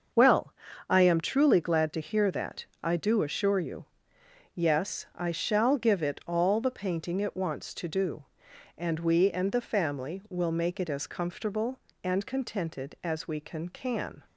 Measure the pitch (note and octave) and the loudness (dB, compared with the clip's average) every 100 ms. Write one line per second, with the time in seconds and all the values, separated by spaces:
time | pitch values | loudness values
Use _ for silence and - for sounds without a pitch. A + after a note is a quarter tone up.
0 | _ - B3+ D3 - _ - - - F#3 | _ 6 6 6 0 _ -20 -18 2 6
1 | F3+ E3 - C4+ D4+ F#3+ E3+ D#3+ D#3 D#3+ | 6 4 0 2 4 4 4 0 0 -2
2 | - G#3+ G#3 D#3 F2+ - - _ E3 E3+ | -4 0 0 -2 -6 -10 -20 _ -2 -2
3 | G3+ A3+ C#3+ - G3+ G3 D3+ E2 - _ | 2 0 0 0 0 0 -2 -8 -12 _
4 | _ _ _ - _ - E3 D3+ G3 - | _ _ _ -20 _ 0 2 2 0 -8
5 | - - E3+ E3 - G#3 A#3 C#4 A#3 F#3+ | -14 -6 -6 -4 0 2 2 2 2 2
6 | D3 C#3+ - E3+ F3+ G#3+ B3 B3+ G3+ E3 | 0 -4 -4 0 2 2 -2 -2 -2 -2
7 | F3 F#3 G3+ - F#3 C3+ - - E3 F#3+ | -2 -2 -2 -2 -2 -4 -8 -8 -4 -2
8 | F#3 A2+ - _ - - - - E3+ D#3+ | -2 -4 -12 _ -20 -20 -20 -6 -2 0
9 | E3+ E3 G3 - F#3+ A#3+ - G#3+ D#3 C#3+ | 2 4 4 2 0 -2 0 0 0 -2
10 | C3 F#3+ - F3 E3+ E3 E3+ F3+ E3+ C#3+ | -6 -8 -8 -2 0 0 -2 -2 -4 -4
11 | - - F3 - G#3+ G#3 A3+ C4 _ _ | -6 -4 -6 -4 -4 -2 -4 -6 _ _
12 | F#3 F#3 - C4+ C4 G#3+ E3 D3 C#3 - | -2 -2 -2 -6 -4 -4 -4 -4 -10 -8
13 | F3 D#3+ - D3+ - D#3+ F3 - B3+ A3+ | -6 -6 -4 -6 -6 -8 -8 -6 -4 -4
14 | F2 - _ | -4 -10 _